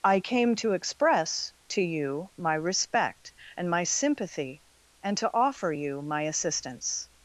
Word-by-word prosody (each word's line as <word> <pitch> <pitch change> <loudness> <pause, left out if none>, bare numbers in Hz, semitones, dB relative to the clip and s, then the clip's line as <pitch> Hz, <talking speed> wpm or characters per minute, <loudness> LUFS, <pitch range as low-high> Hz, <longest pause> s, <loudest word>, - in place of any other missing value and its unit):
I 195 0 +6
came 240 +4 +3
to 220 0 0
express 240 - +2 0.2
to 200 - +3
you 155 0 -3
my 165 -3 +1
respect 175 +4 0 0.2
and 175 - -3
my 170 0 +2
sympathy, 170 - 0 0.4
and 200 +1 -2
to 225 - 0
offer 235 - +2
you 145 -1 -5
my 150 +1 -2
assistance." 150 - -1
175 Hz, 140 wpm, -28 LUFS, 150-205 Hz, 0.4 s, I